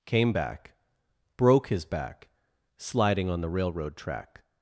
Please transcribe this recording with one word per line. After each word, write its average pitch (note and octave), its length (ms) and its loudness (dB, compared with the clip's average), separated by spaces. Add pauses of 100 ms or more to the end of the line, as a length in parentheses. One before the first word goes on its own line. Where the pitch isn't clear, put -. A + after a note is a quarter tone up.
Came A#2 280 2
back, D2+ 420 -4 (600)
broke B2+ 320 4
his F2+ 180 -2
back, C#2 420 -8 (520)
Sliding G2+ 480 0
on F2 140 -2
the E2 80 -4
railroad E2+ 460 -4
track. - 480 -10 (180)